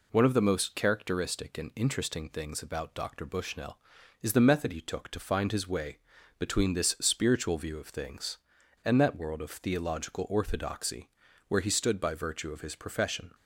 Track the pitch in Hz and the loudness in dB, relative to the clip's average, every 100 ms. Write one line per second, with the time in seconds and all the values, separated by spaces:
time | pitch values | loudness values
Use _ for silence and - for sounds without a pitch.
0 | _ 110 131 127 101 95 - - 104 107 | _ 4 6 6 4 4 0 0 2 2
1 | - 90 82 - - - 78 - 123 - | -2 -2 -2 -4 -8 -8 -8 -2 0 0
2 | 82 85 78 - 76 76 80 80 78 - | -4 -6 -8 -8 -6 -8 -6 -6 -6 -8
3 | 76 - 73 92 - - 71 - _ - | -8 -8 -6 -6 -6 -8 -10 -14 _ -20
4 | - _ 110 120 123 147 - 82 - - | -20 _ 2 6 6 6 2 -6 -6 -8
5 | - - - 95 101 104 90 90 73 - | -8 -12 -2 0 2 -2 -2 -4 -4 -12
6 | _ - - _ 87 104 95 87 85 - | _ -20 -20 _ 0 2 4 4 0 2
7 | - - 113 123 - 80 80 78 - - | 0 4 4 4 2 -2 -4 -8 -8 -8
8 | 65 - - - _ _ _ _ 110 127 | -8 -8 -10 -10 _ _ _ _ 2 4
9 | 143 92 80 78 78 - 101 90 85 80 | 4 0 -6 -6 -8 -6 -4 -2 -2 -4
10 | - - - 104 101 82 - - - - | -6 -6 0 0 0 -4 -4 -6 -6 -8
11 | - _ _ _ _ 98 98 - 123 101 | -14 _ _ _ _ 0 2 2 2 0
12 | 85 80 82 78 78 - 78 - 101 - | -2 -2 -6 -6 -8 -8 -10 -10 -8 -2
13 | 98 - 87 _ | -2 -4 -10 _